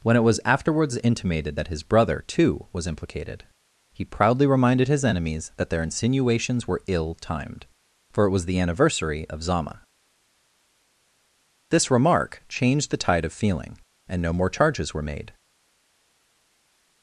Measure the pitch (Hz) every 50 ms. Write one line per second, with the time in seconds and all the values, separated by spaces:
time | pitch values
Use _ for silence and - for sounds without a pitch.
0 | - 113 117 120 113 117 107 - - 117 131 - - 165 156 156 160 143 120 -
1 | - 117 117 - - 95 82 78 73 76 71 73 73 - 82 76 - _ 107 110
2 | 117 92 - - - - - - 170 139 - - - - - 90 82 87 78 -
3 | - - - - 80 - 90 - - _ _ _ _ _ _ _ _ _ _ -
4 | 90 - - - 104 110 123 131 143 139 135 131 127 123 127 127 131 131 151 143
5 | 135 117 92 87 82 80 78 78 - - - - 90 - 85 85 80 80 - -
6 | - 117 131 135 131 120 117 117 - - 127 120 - - 90 - _ - 92 85
7 | 80 80 82 _ - - 80 73 67 - - - - _ _ _ _ _ _ _
8 | _ _ - - 104 98 95 98 85 90 92 92 90 87 85 92 147 165 - -
9 | 80 78 73 78 78 - - 78 80 87 87 87 76 - - - _ _ _ _
10 | _ _ _ _ _ _ _ _ _ _ _ _ _ _ _ _ _ _ _ _
11 | _ _ _ _ _ _ _ _ _ _ _ _ _ _ - 165 - - 135 117
12 | 131 170 165 92 62 - - - _ - - - 131 123 135 151 139 - - -
13 | - - 90 85 80 78 - - - 104 90 78 - - 80 - - _ _ _
14 | _ - 90 90 85 82 85 87 92 92 - - 147 160 131 - 78 - - 78
15 | 76 73 73 - - - - _ _ _ _ _ _ _ _ _ _ _ _ _
16 | _ _ _ _ _ _ _ _ _ _ _ _ _ _ _ _ _ _ _ _